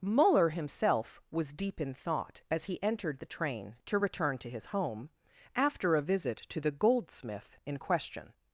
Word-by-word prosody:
Muller 225 - +6
himself 150 -8 +1
was 160 -3 0
deep 195 +4 -3
in 140 -4 -3
thought 160 +4 -4
as 160 0 +2
he 185 -3 -4
entered 200 -9 -1
the - - -7
train 115 - -4
to 205 - +2
return 165 -9 0
to 120 - -7
his 120 -2 -5
home, 150 - -3 0.4
after 255 - +3
a 155 - +5
visit 145 - 0
to - - -4
the 150 -1 +1
goldsmith 140 - 0
in 145 0 -4
question. - - -2
160 Hz, 170 wpm, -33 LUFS, 135-195 Hz, 0.4 s, Muller